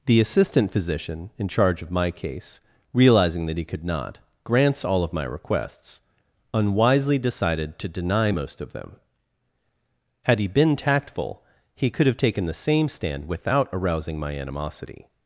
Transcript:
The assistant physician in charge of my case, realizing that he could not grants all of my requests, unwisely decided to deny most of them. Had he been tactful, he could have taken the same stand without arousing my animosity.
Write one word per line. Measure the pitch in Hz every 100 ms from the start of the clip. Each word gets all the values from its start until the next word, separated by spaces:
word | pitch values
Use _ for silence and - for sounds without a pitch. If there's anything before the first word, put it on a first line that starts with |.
The | - 113
assistant | 110 - 196 - 101
physician | 104 87 76 - 80 90 -
in | 98
charge | - 95 85
of | 80
my | 90 90
case, | - 78 67 - - _ _ _
realizing | 123 127 110 87 85
that | 82 80
he |
could | 80 78
not | 87 80 50 - _ _
grants | - 123 143 135
all | - 95
of | 85
my | 80
requests, | 67 71 - 92 53 - - - _ _ _ _ _
unwisely | 113 104 101 117 139 139 139
decided | 123 - 87 80 78 -
to | 90
deny | 90 87 104 110
most | 87 69 -
of | 65
them. | - 50 - _ _ _ _ _ _ _ _ _ _ _ _
Had | - 110
he | 101
been | 101 160
tactful, | 143 - 139 - - 58 - _ _ _
he | _ 127
could | - 139
have | 117
taken | 123 104
the | 85
same | - - 156 156
stand | - 82 71 76
without | 85 - 139 131
arousing | 95 90 82 82 78
my | 73 71
animosity. | 67 69 76 - - - - _